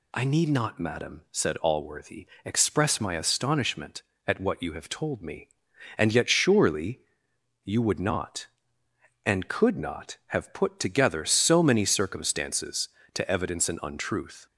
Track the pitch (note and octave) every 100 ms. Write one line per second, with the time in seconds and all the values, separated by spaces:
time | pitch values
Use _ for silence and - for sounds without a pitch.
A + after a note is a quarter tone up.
0 | _ - C3+ D#3 D#3+ C#3 A2 - E2+ D2+
1 | C#2+ D2 _ - E2+ D#2 E2 D2+ D2 D2+
2 | - E2+ - - - - - - D3+ -
3 | G#2 E2+ - - B2 D3+ A2+ - D2 -
4 | _ _ - F#2+ F#2+ E2 E2+ E2 - -
5 | D#3 B2 E2 D2 - _ _ _ - -
6 | A2 A#2 - - - G#3 A#2 D2+ F2+ B2
7 | _ _ _ _ _ _ - A2 A2 E2+
8 | F#2+ E2 D2 - - _ _ _ _ _
9 | _ _ - F#2+ F2+ - A#3 F3 D2+ D2+
10 | - - _ F#2 - - F#3+ - G2 A2+
11 | B2+ D#2+ D2+ - - E3 E3 A2+ G2 -
12 | F#2+ - D2+ - C#2+ - - - - _
13 | _ - - F#2 F2 F2 - E2+ D2 D2
14 | - G2+ - - -